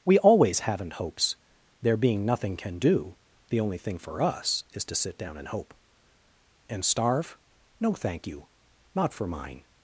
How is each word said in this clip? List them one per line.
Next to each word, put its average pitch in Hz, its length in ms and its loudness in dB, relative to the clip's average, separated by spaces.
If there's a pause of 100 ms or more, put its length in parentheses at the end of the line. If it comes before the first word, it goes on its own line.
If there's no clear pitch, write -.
"We 190 140 8
always 180 420 6
haven't 95 320 -4
hopes. - 420 -4 (460)
There 113 160 2
being 107 280 2
nothing 101 320 -2
can 87 220 -8
do, 131 360 2 (340)
the 117 100 0
only 104 180 -2
thing 92 200 -6
for - 240 -8
us - 420 -2 (100)
is 101 120 -6
to - 100 -10
sit - 220 -4
down 76 200 -8
and 71 100 -12
hope." - 260 -8 (960)
"And 101 180 -4
starve? 127 520 0 (420)
No, 220 140 0
thank 87 340 -6
you. 71 200 -12 (460)
Not 190 200 -2
for 98 140 -6
mine!" 67 360 -10 (200)